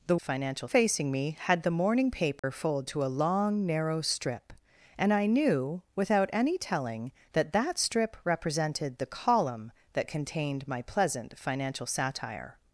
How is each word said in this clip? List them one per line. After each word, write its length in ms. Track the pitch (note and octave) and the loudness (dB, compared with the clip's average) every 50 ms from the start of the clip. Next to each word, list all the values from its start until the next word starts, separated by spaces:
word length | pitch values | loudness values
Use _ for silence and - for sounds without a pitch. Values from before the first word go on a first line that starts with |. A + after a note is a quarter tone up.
| _ | _
The 100 | - F3 E3+ | 2 0 2
financial 480 | - - C3+ C3+ C3+ C3+ C3 - - | 2 -2 -4 -2 -2 -4 -4 -6 -6
facing 440 | A#2+ - B3 A#3 G#3+ - - D3+ C#3 | 2 4 4 4 4 2 0 0 0
me 260 | C3+ C3+ C#3 D3+ D#3 - | 0 0 -2 -2 -4 -6
had 240 | - - F3+ E3+ | 0 0 0 2
the 80 | - F3 | 2 0
morning 400 | E3 E3+ F3+ G#3 A3+ B3+ C4 C4 | 0 2 2 2 2 2 2 0
paper 400 | - - F3 D3 C#3 - - C3+ | 0 0 -2 -2 -2 -2 -6 -6
folded 380 | - - - D#3+ D3 C#3 C3+ - | -6 -2 -2 -2 -2 -2 -4 -4
to 160 | - D3+ C#3 | -2 -2 -2
a 20 | |
long, 580 | C3+ C3 C3+ D3+ E3+ F#3 G3 G3+ G#3 G#3 G#3 G3 | 0 0 0 2 2 2 2 2 2 2 0 0
narrow 360 | F3 D#3 D#3+ D#3+ D#3+ D#3+ D#3+ | 0 0 2 2 0 0 0
strip, 520 | D#3 - - - - C#3 A#2+ - _ - - _ _ _ _ _ - - _ - | 0 -2 -4 -2 -2 -4 -4 -6 _ -18 -20 _ _ _ _ _ -20 -20 _ 0
and 140 | - G3+ | 2 4
I 140 | G#3 G3+ G#3 | 4 4 4
knew, 560 | G#3 A3+ C#4 D#4 C4+ E3 C3 C3 C#3 E3 F#3 _ _ _ | 4 4 4 4 4 4 2 0 -2 -6 -8 _ _ _
without 340 | - G3 - A3 G3 G3 F#3+ | -2 2 4 4 4 4 4
any 260 | - G#3+ B3 D4 F4+ F4+ | 2 0 2 2 0 -2
telling, 540 | - - - D#3 C3 A#2+ A2+ A2+ A#2 C3 _ _ _ _ | -2 -2 -2 -2 -2 -2 -4 -6 -8 -8 _ _ _ _
that 200 | - D#3+ D3 D3+ | 0 0 2 4
that 260 | - G3+ B3 E4+ F4 - | 2 2 2 2 -2 -2
strip 380 | - - - A3+ A3+ A3 - - _ | -4 0 0 0 0 0 -4 -6 _
represented 720 | F3 E3 - - E3+ C#3+ D#3+ D#3 D#3 D3 - D3+ C#3 B2+ | -2 -2 0 0 -2 0 0 0 -2 -2 -4 -6 -6 -4
the 100 | - C3+ | -6 -6
column 640 | - - - - - A#3+ A3+ F3 C3 A#2+ A2+ G#2+ A#2 - _ _ _ | -6 -6 -2 2 4 4 4 4 0 -2 -6 -10 -12 -16 _ _ _
that 140 | _ C#3 - | _ -4 -2
contained 600 | - - D3+ D3 - - D#3+ D3 C#3+ C#3 C3+ C3+ | -2 -2 -4 -4 -4 -4 -4 -4 -2 -4 -4 -4
my 140 | C#3 C3+ B2 | -6 -6 -6
pleasant 580 | B2 - - G#3 F#3+ D3+ - B2+ A2 - - - | -6 -4 0 0 2 2 0 -6 -8 -10 -16 -8
financial 480 | - D3 C3 C3+ C3+ C3+ C3+ - B2 | -4 -4 -2 -2 -2 -4 -4 -6 -6
satire. 680 | - - - C3+ C3+ C3+ - - A2+ A2 D#2 B1+ - - _ _ _ | -4 -2 -2 -2 -2 -4 -6 -8 -8 -8 -10 -10 -12 -16 _ _ _